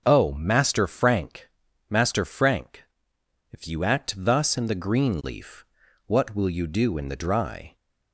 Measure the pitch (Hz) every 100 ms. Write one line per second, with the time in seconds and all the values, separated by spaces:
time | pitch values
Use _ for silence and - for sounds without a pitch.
0 | - 143 80 71 82 120 139 - 95 -
1 | 123 113 78 - - _ _ _ _ 107
2 | 120 - 87 - 135 107 - - _ _
3 | _ _ _ _ _ - 80 80 92 139
4 | - 101 95 135 151 - 113 95 92 120
5 | 139 85 65 53 - - _ _ _ _
6 | _ 110 131 104 95 85 82 90 120 80
7 | 69 69 82 107 113 90 - _ _ _
8 | _